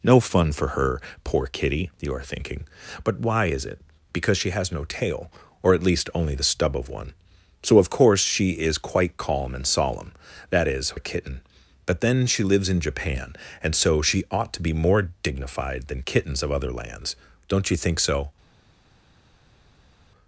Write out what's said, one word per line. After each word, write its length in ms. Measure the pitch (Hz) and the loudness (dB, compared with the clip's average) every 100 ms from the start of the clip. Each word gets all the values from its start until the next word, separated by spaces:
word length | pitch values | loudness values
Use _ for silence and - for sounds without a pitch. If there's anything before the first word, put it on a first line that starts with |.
No 160 | - 127 | 8 6
fun 320 | - 92 80 | 8 4 4
for 180 | 71 71 | 0 -2
her, 300 | - 67 64 - - | 0 -2 -2 -10 -12
poor 220 | - 73 | -2 -2
kitty, 460 | 65 - 71 73 90 _ | -2 -4 -2 -2 -4 _
you 140 | 73 | -8
are 100 | 64 | -6
thinking. 400 | 67 - - - - - - - | -8 -10 -8 -10 -12 -18 -16 -4
But 160 | - 107 | -4 -2
why 260 | 113 113 | -2 0
is 200 | 92 69 | 0 -2
it? 140 | - - - _ _ | -6 -12 -18 _ _
Because 240 | 87 - 98 | -2 0 0
she 120 | 98 | 0
has 220 | 92 90 | -2 -4
no 120 | 78 | -6
tail, 480 | 73 - 101 69 - - - _ | -6 -4 -4 -4 -8 -20 -20 _
or 140 | 90 | -8
at 80 | 90 | -2
least 260 | 92 85 - | 0 -2 -4
only 180 | 87 80 | -4 -4
the 100 | 65 | -2
stub 320 | - - 76 | -4 -2 -2
of 140 | 67 62 | -4 -8
one. 240 | 53 58 - _ _ _ _ | -12 -14 -18 _ _ _ _
So 140 | - 110 | 6 6
of 140 | 90 | 6
course 300 | - 123 101 | 6 6 6
she 300 | - - 95 | 2 2 0
is 280 | 82 80 78 | 0 -2 -2
quite 380 | - - 90 - | -2 -2 -2 -2
calm 360 | - 69 65 | -4 -4 -4
and 140 | 64 67 | -4 -2
solemn 460 | - 69 50 50 - - - - | 0 0 -2 -12 -18 -20 -20 -2
that 180 | 90 76 | 0 2
is, 240 | 67 67 | -2 -6
a 60 | - | -8
kitten. 400 | - - - 65 - _ _ _ - | -6 -6 -6 -12 -14 _ _ _ -4
But 160 | 92 | 0
then 240 | 117 127 123 | 2 2 2
she 180 | - | 0
lives 260 | 98 98 95 | 4 4 4
in 140 | 90 | 0
Japan, 540 | 76 - 78 65 - - - - | 0 -4 -4 -4 -6 -14 -18 -6
and 120 | 80 | -2
so 260 | 78 87 78 | 2 2 4
she 240 | 76 95 - | 2 0 0
ought 220 | 90 - | -4 -4
to 80 | - | -4
be 120 | 82 | -2
more 380 | 78 82 104 95 - | 2 4 4 2 -6
dignified 680 | 82 67 65 - 65 65 65 | -6 -4 -6 -6 -6 -6 -6
than 140 | 69 | -8
kittens 400 | - 117 - 69 | 0 0 0 -4
of 100 | 73 | -2
other 200 | 71 64 | -2 -2
lands. 440 | 58 57 - - - - _ _ | -6 -10 -10 -10 -10 -18 _ _
Don't 220 | 98 - | 0 2
you 80 | 87 | 0
think 220 | 92 80 | 2 0
so? 320 | - 71 71 _ _ _ _ _ _ _ _ _ _ _ _ _ _ _ _ _ _ _ | 0 0 -2 _ _ _ _ _ _ _ _ _ _ _ _ _ _ _ _ _ _ _